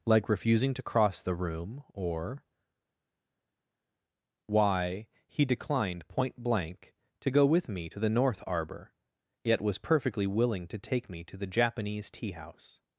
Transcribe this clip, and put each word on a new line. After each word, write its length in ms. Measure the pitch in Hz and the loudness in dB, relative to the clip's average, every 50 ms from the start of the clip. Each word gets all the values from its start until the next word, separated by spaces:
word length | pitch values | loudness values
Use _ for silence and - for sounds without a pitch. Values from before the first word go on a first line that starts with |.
| _ | _
"Like 260 | 113 110 110 104 - | 4 4 4 6 2
refusing 440 | 107 - - 113 113 110 123 135 135 | 0 2 4 4 4 4 4 0 -2
to 100 | - - | -4 -8
cross 380 | - - 120 107 101 - - | 0 4 4 4 4 2 -2
the 140 | - 92 90 | -4 -4 -2
room, 480 | 85 90 85 80 82 85 98 120 143 - _ _ | -2 -2 -4 -4 -6 -6 -8 -10 -14 -16 _ _
or, 500 | 101 92 87 82 82 82 98 135 143 _ _ _ _ _ _ _ _ _ _ _ _ _ _ _ _ _ _ _ _ _ _ _ _ _ _ _ _ _ _ _ _ _ _ _ _ _ _ _ _ _ | -4 -4 -2 -2 -2 -4 -6 -8 -10 _ _ _ _ _ _ _ _ _ _ _ _ _ _ _ _ _ _ _ _ _ _ _ _ _ _ _ _ _ _ _ _ _ _ _ _ _ _ _ _ _
why, 640 | - 104 107 104 101 95 92 90 90 92 104 113 _ _ _ _ | 0 2 4 4 4 2 0 0 -2 -4 -8 -10 _ _ _ _
he 180 | _ - - 147 | _ -2 -2 0
declined 640 | 127 127 - - - 147 131 107 90 87 87 - | 0 0 -4 -2 -2 -2 0 0 -2 -4 -6 -10
point 300 | _ - - 131 131 - | _ -2 -2 -2 -2 -4
blank 560 | - 117 120 120 98 82 80 90 _ - - _ _ _ _ _ _ | -6 -2 0 0 0 -2 -4 -10 _ -20 -20 _ _ _ _ _ _
to 100 | - 131 | -6 2
go 120 | 127 143 143 | 4 4 6
with 240 | 139 156 180 - | 6 4 2 2
me 220 | - 101 90 82 | -2 -6 -6 -6
to 140 | 82 - 101 | -6 -4 -2
the 80 | 107 107 | 0 2
north 340 | 110 117 131 131 104 - - | 2 2 2 0 -2 -4 -6
arbor, 480 | - 90 85 80 80 90 - 98 - _ _ _ _ _ _ _ _ _ _ _ | -4 -2 -2 -2 -4 -8 -14 -14 -18 _ _ _ _ _ _ _ _ _ _ _
yet 160 | 113 113 - | 0 0 2
was 180 | 101 104 98 - | 2 -2 -2 -2
perfectly 480 | - - 160 147 - 127 - 107 98 | 0 0 0 2 2 0 0 0 -2
willing 400 | 98 98 110 120 123 107 92 87 | 0 2 2 2 2 0 -4 -4
to 120 | 82 - 104 | -6 -10 -10
take 300 | - - 131 127 - - | -6 -4 -4 -4 -4 -6
me 140 | 90 82 82 | -10 -10 -10
to 120 | - - | -12 -8
the 100 | 95 98 | -8 -8
Japanese 640 | 92 - 120 120 117 - - 104 104 104 104 104 - | -2 2 2 2 2 2 -4 -6 -4 -4 -6 -8 -10
tea 220 | - - 117 101 85 | -10 -8 -8 -8 -8
house!" 480 | 82 78 78 - _ - - - _ _ _ _ | -8 -12 -14 -16 _ -20 -20 -20 _ _ _ _